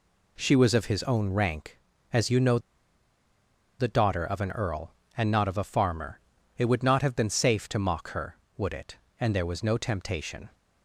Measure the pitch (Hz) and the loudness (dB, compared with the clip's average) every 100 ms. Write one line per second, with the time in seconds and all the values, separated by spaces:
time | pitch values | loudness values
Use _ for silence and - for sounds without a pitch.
0 | _ _ _ - - 135 123 117 - 101 | _ _ _ -8 4 6 6 4 0 -2
1 | - 117 101 98 98 78 - _ _ _ | 0 0 0 0 0 -2 -14 _ _ _
2 | _ 120 - 123 127 120 _ _ _ _ | _ 0 2 2 4 2 _ _ _ _
3 | _ _ _ _ _ _ _ _ 123 123 | _ _ _ _ _ _ _ _ 0 2
4 | 104 90 82 95 98 - 95 78 80 _ | 2 0 -4 -4 -4 -4 -4 -4 -10 _
5 | _ - 110 107 98 95 92 - 95 80 | _ -4 0 2 0 -2 -2 0 0 -2
6 | 76 - _ _ _ - 120 120 127 135 | -10 -14 _ _ _ -4 0 2 2 2
7 | 143 123 110 - 131 107 - 110 98 82 | 0 0 -2 2 2 0 -2 -2 0 -2
8 | - 90 73 - _ - 98 69 - - | -6 -8 -10 -14 _ -8 -6 -6 -14 -20
9 | _ _ 117 98 85 85 110 113 - 101 | _ _ -2 0 -2 -2 -2 -2 -2 -6
10 | - 87 - - - _ _ _ | -4 -6 -8 -14 -18 _ _ _